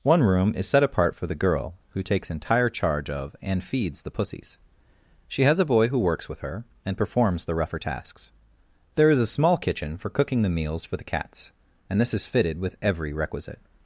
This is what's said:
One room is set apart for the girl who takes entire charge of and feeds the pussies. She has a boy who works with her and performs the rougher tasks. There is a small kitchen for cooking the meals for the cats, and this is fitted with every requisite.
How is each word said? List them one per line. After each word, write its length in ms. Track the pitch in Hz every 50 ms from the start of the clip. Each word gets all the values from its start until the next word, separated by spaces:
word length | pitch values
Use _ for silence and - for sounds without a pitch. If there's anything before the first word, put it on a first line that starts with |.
| _
One 200 | 139 165 175 135
room 300 | 98 92 92 92 107 -
is 120 | - 95
set 140 | - - 139
apart 340 | 143 135 - - 87 - -
for 120 | - 92
the 80 | 82 85
girl 400 | 78 - 92 80 71 60 - - _ _ _
who 120 | _ 95
takes 300 | 92 - 101 95 - -
entire 400 | 82 78 - - 117 123 123 117
charge 360 | - - - 82 76 73 71
of 280 | 71 71 69 69 71 - -
and 240 | - 95 95 92 -
feeds 380 | - - 131 107 85 69 -
the 80 | - -
pussies. 480 | - - 101 - - - - - - _ _ _ _ _ _ _ _ _ _ _ _ _ _
She 160 | _ - - 135
has 160 | 135 160 180
a 60 | 180
boy 240 | 147 127 110 113 123
who 100 | 135 127
works 280 | 101 87 80 - -
with 120 | - - -
her 260 | - 69 78 107 120 _ _ _ _
and 140 | 101 92
performs 480 | - 104 - - 123 120 101 90 85 -
the 80 | - 82
rougher 240 | 82 80 - -
tasks. 540 | 82 - - 67 - - - - - - - _ _ _ _ _ _ _ _ _ _ _ _ _
There 160 | - 156 156
is 80 | 151 131
a 80 | 117
small 300 | - - - 151 170 180
kitchen 400 | - - 95 85 - - 76 82
for 120 | 87 - -
cooking 320 | - - 143 - 127 120
the 80 | 107 95
meals 360 | 85 82 80 76 80 82 -
for 120 | - -
the 60 | - -
cats, 480 | - - 78 - - - - - - _ _ _ _ _ _ _
and 140 | _ 95 101
this 140 | 120 - -
is 100 | 101 -
fitted 340 | - - 127 92 82 78 82
with 180 | 92 92 - _
every 320 | - 98 90 82 78 73 73
requisite. 460 | 76 78 - - 71 - - - _ _ _ _ _ _